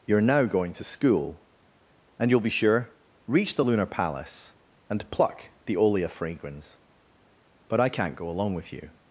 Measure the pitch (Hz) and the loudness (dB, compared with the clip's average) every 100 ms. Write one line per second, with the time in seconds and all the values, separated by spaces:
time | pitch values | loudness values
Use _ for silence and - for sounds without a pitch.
0 | - 104 110 147 120 92 90 - - - | 4 4 6 4 4 0 -2 -6 -10 0
1 | 143 92 71 82 _ _ _ _ _ _ | 2 2 0 -10 _ _ _ _ _ _
2 | _ - 120 123 110 - 107 113 120 _ | _ -2 2 2 2 2 4 2 0 _
3 | _ _ - 147 202 - 127 113 95 - | _ _ 0 0 0 0 2 2 0 -2
4 | 87 69 71 - - _ _ _ _ 107 | -4 -4 -10 -12 -14 _ _ _ _ -8
5 | - - 160 - - _ - 90 107 98 | -6 0 0 -2 -20 _ -4 2 2 2
6 | 82 - 82 82 73 71 - - _ _ | -2 -6 -8 -8 -12 -14 -18 -20 _ _
7 | _ _ _ _ _ _ _ 110 127 - | _ _ _ _ _ _ _ 0 0 0
8 | 90 64 85 85 101 90 - - 71 _ | -4 -4 -6 -4 -2 -4 -8 -14 -16 _
9 | _ | _